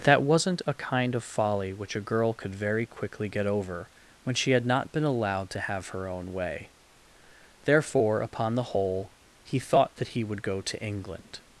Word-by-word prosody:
That 145 -1 +8
wasn't 165 +5 +4
a 145 - +1
kind 125 -2 0
of 120 -2 -1
folly 100 -4 0
which 100 +1 -7
a 110 - -2
girl 115 +2 +1
could 100 -3 -9
very 105 +3 0
quickly 105 0 -6
get 100 +1 -2
over 95 -4 -2 0.4
when 130 -1 -2
she 135 - +4
had 125 -2 +5
not 125 +2 +2
been 155 - 0
allowed 100 -9 0
to - - -5
have 95 -3 -4
her 95 0 -6
own 90 0 -8
way. 90 -1 -5 1.0
Therefore, 135 -7 +5
upon 115 0 -2
the 125 - +1
whole, 95 -5 -1 0.3
he - - -1
thought - - +5
that - - -4
he 120 - -2
would 105 -2 -6
go 95 -1 -3
to - - -4
England. 105 -3 -8
105 Hz, 190 wpm, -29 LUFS, 95-125 Hz, 1.0 s, That